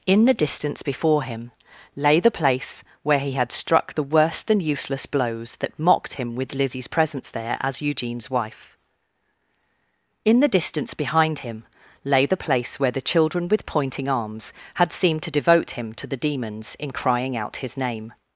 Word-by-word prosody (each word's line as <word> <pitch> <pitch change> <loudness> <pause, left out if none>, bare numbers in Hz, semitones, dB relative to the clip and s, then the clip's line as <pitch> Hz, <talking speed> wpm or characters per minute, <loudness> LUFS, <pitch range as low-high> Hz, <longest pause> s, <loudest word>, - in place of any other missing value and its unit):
In 200 +4 +6
the 260 - +6
distance 150 - 0
before 150 +2 +1
him, 120 -1 -9 0.4
lay 145 +2 +4
the 235 +6 +5
place 135 - 0 0.2
where 150 -1 +3
he 140 0 -4
had 125 -2 -1
struck 165 - +1
the 150 -3 -3
worse 155 +1 +3
than 215 -1 +2
useless 145 -4 -2
blows 115 -4 -3
that - - -6
mocked 175 +4 +2
him 120 -3 -6
with 130 +1 -5
Lizzie's 130 -3 -1
presence 155 -2 -1
there 115 +1 -4
as 135 +1 -2
Eugene's 120 -6 -3
wife. 120 -4 -5 1.5
In 225 +3 +6
the 290 - +6
distance 175 - +1
behind 155 +1 +1
him, 115 -3 -10 0.4
lay 135 -1 +4
the 190 +5 -1
place 130 -4 -1
where 135 -2 +2
the 135 - -4
children 170 +3 +2
with 215 +3 0
pointing 135 -2 -2
arms 110 -5 -2 0.2
had 175 - +3
seemed 160 -4 +3
to 170 - -2
devote 170 +3 +4
him 115 -2 -7
to - - -7
the 135 - -5
demons 120 -7 -3
in 145 - -6
crying 125 -1 -1
out 110 - -5
his 130 -1 -6
name. 115 -4 -4
140 Hz, 175 wpm, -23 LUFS, 125-155 Hz, 1.5 s, In